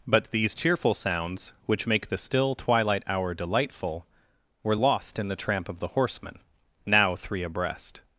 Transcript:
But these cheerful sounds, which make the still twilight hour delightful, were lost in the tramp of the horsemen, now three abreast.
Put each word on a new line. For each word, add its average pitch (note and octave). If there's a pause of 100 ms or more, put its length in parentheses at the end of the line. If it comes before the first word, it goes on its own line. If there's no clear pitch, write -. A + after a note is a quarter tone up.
But A2+
these A2
cheerful E3
sounds, F2 (120)
which G#2+
make A2
the F#2+
still C3+
twilight G#2+
hour F#2+
delightful, F2 (580)
were G#2+
lost A2+
in G2+
the G2
tramp G2
of F2
the F2
horsemen, - (460)
now G#2
three F#2
abreast. F2 (160)